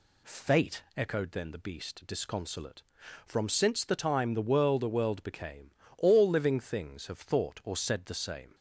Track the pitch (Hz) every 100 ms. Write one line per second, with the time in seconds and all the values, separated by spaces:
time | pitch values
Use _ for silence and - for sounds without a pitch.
0 | _ _ - - - 131 120 - _ -
1 | 120 107 92 95 82 82 101 82 - -
2 | 87 87 - 104 85 - 71 - _ _
3 | - - - 113 107 - 208 233 - -
4 | 160 139 120 113 107 143 143 135 120 117
5 | 113 98 - - 80 71 71 _ - -
6 | 175 220 202 165 147 135 - 113 76 69
7 | - 90 - 143 78 - - 92 - 104
8 | 90 - - 71 64 _